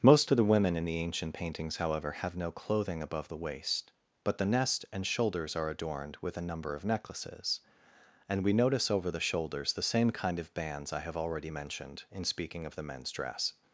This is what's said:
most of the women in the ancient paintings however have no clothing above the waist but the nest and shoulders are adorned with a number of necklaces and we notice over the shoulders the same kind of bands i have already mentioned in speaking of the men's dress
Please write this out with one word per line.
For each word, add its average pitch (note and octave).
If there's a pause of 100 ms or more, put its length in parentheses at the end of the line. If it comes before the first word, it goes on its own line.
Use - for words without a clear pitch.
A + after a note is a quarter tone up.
most D3
of C3+
the A#2
women G#2
in E2
the E2
ancient E2
paintings D#2+
however D#2
have F2
no F2
clothing F#2+
above D2+
the D#2+
waist D2+ (320)
but -
the G2
nest B2+
and F#2+
shoulders F2+
are D#2+
adorned D2
with F2+
a F2
number D#2+
of D2+
necklaces - (680)
and G2
we G2+
notice B2
over F2+
the E2
shoulders D#2
the -
same A#2
kind F2+
of E2
bands D2
i D2+
have D#2+
already D#2+
mentioned C#2+
in F#2+
speaking E2
of D2
the D#2
men's C2+
dress - (220)